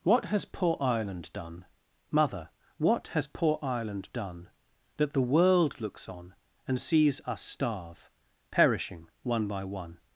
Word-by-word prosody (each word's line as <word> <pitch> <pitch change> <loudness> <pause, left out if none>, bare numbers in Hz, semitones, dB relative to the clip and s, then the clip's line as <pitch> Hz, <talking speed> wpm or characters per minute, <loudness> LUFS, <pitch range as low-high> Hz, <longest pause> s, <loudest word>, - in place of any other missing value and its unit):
What 230 +8 +5
has 210 -1 -1
poor 170 -3 0
Ireland 110 -9 -1
done, 85 +2 -9 0.4
mother, - - +1 0.3
What - - +2
has 150 -3 -1
poor 155 0 +1
Ireland 115 -8 -3
done, 90 -7 -7 0.5
That 150 -1 +1
the 135 - +2
world 165 +3 +4
looks 105 -2 -6
on, 90 0 -12 0.3
and 130 -1 0
sees 155 -3 +4
us 115 -6 -4
starve, 95 -10 -5 0.4
Perishing 80 -2 +3
one 115 -4 0
by 100 -1 -4
one? 95 -3 -8
115 Hz, 140 wpm, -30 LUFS, 95-150 Hz, 0.5 s, What